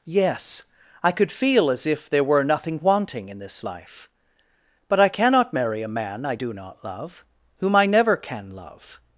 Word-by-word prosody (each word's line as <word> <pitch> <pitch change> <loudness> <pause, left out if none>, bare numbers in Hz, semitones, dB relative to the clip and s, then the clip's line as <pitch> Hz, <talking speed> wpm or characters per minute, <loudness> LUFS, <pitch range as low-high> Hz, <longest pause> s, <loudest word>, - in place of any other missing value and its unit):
Yes, 185 +2 +3 0.4
I 175 - +3
could 200 +3 -1
feel 260 - +2
as 125 +2 +2
if 150 -1 -3
there 145 -1 +2
were 145 0 +2
nothing 155 +2 -3
wanting 195 - -1
in 100 0 -15
this 100 -1 -3
life. - - -13 0.8
But 200 - +1
I 200 0 +6
cannot 250 +4 +2
marry 110 -4 -3
a 110 - -7
man 110 +3 -8
I 135 -3 -4
do 120 -1 -7
not 95 -2 -17
love, - - -13 0.3
whom 195 +2 -1
I 200 0 +6
never 210 0 +3
can 100 -9 -13
love. 95 -2 -18
150 Hz, 185 wpm, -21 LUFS, -, 0.8 s, I